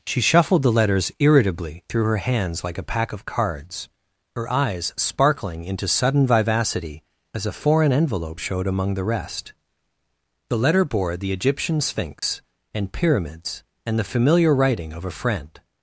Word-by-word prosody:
She 125 - -1
shuffled 170 - +5
the 125 - +5
letters 100 -5 +2
irritably 95 - +3
through 115 -1 0
her 110 0 +1
hands 100 -7 -2
like 90 -1 -6
a - - -8
pack 115 -1 -2
of 105 -1 -10
cards, 90 - -4 0.5
her 115 0 -5
eyes 115 -11 -1
sparkling 130 - +1
into 95 +2 -5
sudden 135 +9 +3
vivacity 110 - 0 0.3
as 110 -2 -5
a 105 - -3
foreign 155 -1 +3
envelope 95 - -1
showed 95 +3 -3
among 95 +1 -1
the 95 - -3
rest. 110 -1 -4 1.0
The 120 - 0
letter 160 +11 +3
bore 95 - -2
the 95 +1 -4
Egyptian 140 - 0
Sphinx - - -3 0.3
and 100 -3 -5
pyramids, 90 - -2 0.2
and 110 -1 -1
the - - +1
familiar 150 +8 +4
writing 120 -13 0
of 85 +3 -10
a 95 - -5
friend. 75 -2 -4
110 Hz, 160 wpm, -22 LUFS, 90-135 Hz, 1.0 s, shuffled